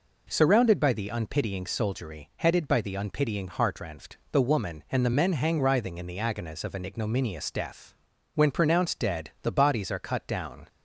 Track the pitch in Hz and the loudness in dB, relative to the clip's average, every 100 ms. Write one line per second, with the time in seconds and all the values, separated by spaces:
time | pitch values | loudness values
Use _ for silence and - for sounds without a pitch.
0 | _ _ - - 156 214 240 165 143 107 | _ _ -10 2 6 6 6 4 2 0
1 | 98 117 110 147 113 95 90 - 107 95 | -2 -4 -2 -2 -2 -4 -4 -2 -2 -2
2 | 80 78 - _ 170 175 151 131 98 95 | -10 -12 -14 _ 2 2 0 0 0 -4
3 | 101 - 127 104 90 - 113 - 82 76 | -4 -2 -2 -2 -4 0 0 0 -12 -12
4 | - - _ 143 123 151 92 78 - 131 | -16 -20 _ 0 2 2 0 -6 -2 0
5 | 123 120 165 147 156 165 135 135 98 85 | 2 2 2 2 0 2 2 2 0 -6
6 | 87 90 117 107 85 78 95 92 87 113 | -6 -2 -2 -2 -6 -6 -6 -4 -6 -4
7 | 107 123 123 80 - 107 76 - - _ | -2 0 -2 -4 -6 -4 -6 -8 -20 _
8 | _ _ _ - 151 - 156 170 175 - | _ _ _ 2 2 4 4 4 2 0
9 | 110 82 78 _ 117 95 143 127 95 95 | -2 -2 -6 _ -2 4 4 2 -2 -6
10 | - 123 - 101 78 65 73 _ | -2 -4 -2 -4 -4 -10 -18 _